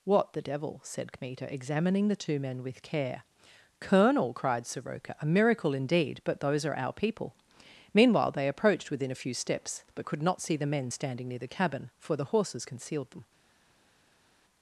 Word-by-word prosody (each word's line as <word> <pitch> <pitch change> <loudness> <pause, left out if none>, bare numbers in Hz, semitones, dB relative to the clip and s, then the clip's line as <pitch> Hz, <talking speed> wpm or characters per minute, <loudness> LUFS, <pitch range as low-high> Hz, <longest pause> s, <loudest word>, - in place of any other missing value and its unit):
"What 200 0 +3
the 155 - -4
devil!" 145 0 -6
said - - -8
Kmita, 130 +1 -9
examining 155 +9 +1
the 205 - +3
two 155 -6 -2
men 130 -2 -6
with 130 -1 -9
care. 140 -5 -4 0.6
"Colonel!" 225 +8 +5
cried 120 -4 -1
Soroka, - - -8
"a - - -5
miracle 195 -3 +5
indeed, 140 +4 +1
but 170 - -2
those 145 +1 +1
are 145 -3 -1
our 130 - -3
people." 210 +2 -3 0.6
Meanwhile 225 +1 +8
they 140 -3 -1
approached 180 +5 +3
within 135 -2 -3
a 130 - -8
few 130 - -4
steps, - - -3
but - - -8
could 165 -2 -5
not 185 +2 +2
see 170 - 0
the 150 -1 -2
men 140 -4 -2
standing 125 -1 -5
near 125 -1 -7
the 130 - -9
cabin, 140 -5 -2
for 160 - -3
the 145 -1 -3
horses 175 - 0
concealed 135 +1 -7
them. - - -17
145 Hz, 180 wpm, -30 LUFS, 130-180 Hz, 0.6 s, Meanwhile